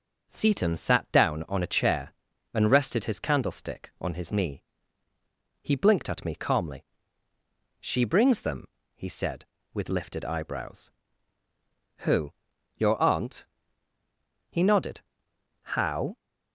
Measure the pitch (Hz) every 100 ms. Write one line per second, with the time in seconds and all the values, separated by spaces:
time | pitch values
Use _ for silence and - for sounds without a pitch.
0 | _ _ _ - 220 208 85 82 - 123
1 | - 143 95 76 - 98 90 - 113 73
2 | 71 _ _ _ _ 113 107 135 139 117
3 | - 104 - 147 101 - - - - _
4 | 87 82 85 104 85 69 _ _ _ _
5 | _ _ _ _ _ _ - 139 202 202
6 | - 85 85 78 - 123 82 67 _ _
7 | _ _ _ _ _ _ _ _ - 127
8 | 113 165 262 226 - 67 - _ _ _
9 | 92 - 87 65 - _ _ 107 95 92
10 | - 82 - 82 78 67 55 - - _
11 | _ _ _ _ _ _ _ _ _ _
12 | 165 107 73 _ _ _ _ _ 107 -
13 | 160 85 113 - - _ _ _ _ _
14 | _ _ _ _ _ 170 190 208 - -
15 | _ _ _ _ _ _ - - 90 73
16 | 135 233 _ _ _